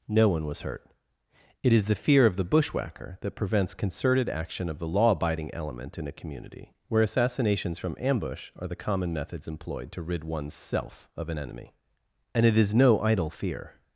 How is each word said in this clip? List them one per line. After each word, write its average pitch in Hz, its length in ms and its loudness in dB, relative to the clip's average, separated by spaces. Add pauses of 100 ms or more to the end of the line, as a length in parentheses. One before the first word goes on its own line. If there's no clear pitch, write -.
No 110 220 6
one 80 160 0
was 73 160 -4
hurt. - 280 -10 (720)
It 120 100 4
is 107 120 4
the 104 100 2
fear 139 300 4
of 92 120 4
the 95 60 0
bushwhacker 92 760 -2
that 101 140 -6
prevents 98 400 0
concerted 127 520 0
action 85 400 -4
of 80 120 -4
the 85 80 -4
law 101 240 4
abiding 80 420 -2
element 69 460 -8
in 76 80 -6
a 71 40 -6
community 65 640 -12 (140)
where 110 160 2
assassinations 107 760 0
from 85 200 -4
ambush 98 600 -4
are 90 80 -6
the 87 80 -6
common 95 380 -2
methods 78 340 -6
employed 76 440 -8
to 90 100 -8
rid 82 240 -4
one's 76 280 -6
self - 640 -6
of 80 140 -6
an 80 100 -4
enemy. 57 340 -10 (600)
And 117 120 4
it 110 120 6
is 104 180 4
no 123 240 6
idle 98 300 2
fear. - 460 -6 (200)